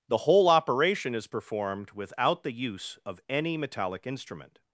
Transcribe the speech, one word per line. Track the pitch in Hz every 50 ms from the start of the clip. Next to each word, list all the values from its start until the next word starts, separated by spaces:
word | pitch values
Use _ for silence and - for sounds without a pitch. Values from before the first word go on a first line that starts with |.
| _
The | _ 117
whole | 113 - 147 175 202 190 175
operation | 165 160 - - 123 127 156 185 208 - - 135 120
is | 113 104
performed | - - 110 - - 113 107 101 98 98 101 101 -
without | 95 104 101 95 - - 123 143 175 - _
the | 151 117
use | 117 131 120 98 87 - - - _ _
of | 101 92 - _ -
any | 131 147 156 165 165
metallic | 156 147 120 - 117 98 92 92 87 _
instrument. | 123 135 131 - - 98 76 65 - _ _ _ _